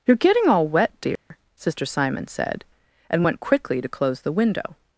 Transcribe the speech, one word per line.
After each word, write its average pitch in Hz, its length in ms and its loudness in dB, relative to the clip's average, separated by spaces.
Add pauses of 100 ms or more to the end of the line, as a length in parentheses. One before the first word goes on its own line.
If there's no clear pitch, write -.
"You're 247 100 6
getting 415 320 4
all 175 180 4
wet, 156 320 0
dear," - 380 -8 (180)
Sister - 300 -4
Simon 135 400 -4
said, - 400 -6 (440)
and 170 160 0
went - 160 0
quickly 135 400 -2
to 127 80 -8
close 131 320 -2
the 143 100 -4
window. 202 460 -2 (200)